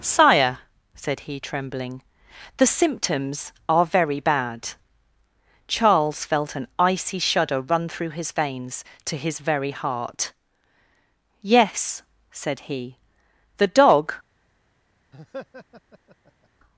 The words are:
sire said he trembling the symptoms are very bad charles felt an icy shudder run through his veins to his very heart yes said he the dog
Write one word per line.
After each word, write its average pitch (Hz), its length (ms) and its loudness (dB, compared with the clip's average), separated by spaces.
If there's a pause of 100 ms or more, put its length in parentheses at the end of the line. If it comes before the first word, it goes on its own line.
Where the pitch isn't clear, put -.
sire 151 540 4 (380)
said - 340 -8
he 143 100 -8
trembling 131 600 -8 (560)
the 262 80 6
symptoms 147 880 -2 (160)
are 165 160 4
very 160 340 0
bad 127 500 -2 (960)
charles 160 580 2
felt 147 300 -2
an 131 120 -8 (120)
icy 185 400 0
shudder 151 420 0
run 165 260 -2
through 165 220 -6
his 156 220 -8
veins 127 520 -6 (220)
to - 100 -6
his 151 220 -6
very 143 340 -2
heart 123 600 -6 (1080)
yes 208 600 2 (300)
said - 400 -8
he 127 260 -8 (600)
the 202 100 4
dog 185 460 6 (2750)